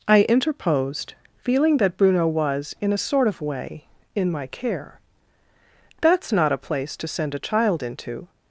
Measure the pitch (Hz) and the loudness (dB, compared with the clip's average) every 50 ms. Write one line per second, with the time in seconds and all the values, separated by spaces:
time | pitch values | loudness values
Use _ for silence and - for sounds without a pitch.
0 | _ - 214 208 202 - 233 254 - 311 294 _ - 175 156 135 131 135 143 - | _ 6 4 6 6 4 2 2 2 0 -6 _ 0 0 0 2 0 -2 -6 -10
1 | - - - _ _ _ _ _ _ 240 247 269 302 320 311 254 220 185 - - | -14 -14 -18 _ _ _ _ _ _ -2 0 2 2 2 4 4 2 0 2 4
2 | 202 190 185 180 165 165 156 160 151 143 139 143 147 - - _ 208 202 202 202 | 4 4 4 4 2 2 0 0 0 0 -2 -2 -4 -8 -10 _ -2 -2 -2 -2
3 | - - 294 269 254 214 - - 156 147 139 127 135 135 151 156 _ _ _ _ | -2 0 0 2 2 2 0 -2 -6 -6 -4 -6 -6 -8 -10 -14 _ _ _ _
4 | _ _ _ 208 190 180 165 147 139 - - - - 240 190 139 143 - - - | _ _ _ -2 0 0 -2 -4 -6 -8 -10 -6 -4 -4 -4 -4 -6 -12 -18 -20
5 | _ _ _ _ _ _ _ _ _ _ _ _ _ _ _ _ _ _ - _ | _ _ _ _ _ _ _ _ _ _ _ _ _ _ _ _ _ _ -10 _
6 | - - - 359 - - 226 180 156 147 139 127 - - 160 139 135 156 - - | 2 2 2 2 0 0 2 2 2 2 0 -2 -2 -4 -4 -4 -4 -6 -8 -10
7 | - 156 - - 156 147 139 143 - - 214 214 233 220 175 151 127 120 123 - | -10 -8 -4 -4 -4 -4 -4 -6 -6 -2 0 0 2 2 0 -2 -4 -8 -8 -10
8 | - 123 120 123 170 _ _ _ _ _ | -10 -10 -10 -10 -10 _ _ _ _ _